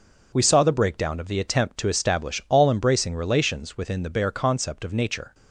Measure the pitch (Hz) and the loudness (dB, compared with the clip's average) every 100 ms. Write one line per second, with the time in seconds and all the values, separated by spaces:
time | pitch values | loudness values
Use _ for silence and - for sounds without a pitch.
0 | _ _ _ 131 120 147 147 127 101 - | _ _ _ 0 4 6 4 4 0 0
1 | 80 82 87 101 95 131 113 - 104 90 | -4 -4 -4 -4 -2 0 -2 -2 -2 0
2 | - 87 73 - _ 135 147 113 123 131 | 0 0 -2 -10 _ 4 4 4 2 0
3 | 87 85 85 131 151 73 73 - 90 95 | -2 -4 0 0 0 -6 -12 -10 -6 -4
4 | 87 98 98 - 131 127 - 78 90 107 | -2 -2 -2 0 -2 -2 -4 -8 -6 -4
5 | 120 - - _ _ | -2 -4 -10 _ _